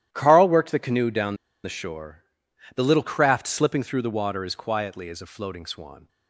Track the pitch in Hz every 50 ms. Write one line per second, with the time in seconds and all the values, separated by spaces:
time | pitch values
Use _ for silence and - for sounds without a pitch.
0 | _ _ _ - 127 147 156 170 190 185 165 165 156 - - 147 - 135 120 123
1 | 120 117 107 110 104 101 101 - _ _ _ _ - 92 - - - 90 80 80
2 | 78 78 76 78 _ _ _ _ _ _ _ _ - - - - 127 135 160 156
3 | - - - - 151 139 131 120 - - - - 151 143 - 143 120 - - 131
4 | 117 117 107 110 104 101 98 95 95 90 - - - - 110 107 104 98 92 92
5 | 90 85 85 - 92 - - - 104 98 90 87 85 - - - 80 69 71 73
6 | 76 _ _ _ _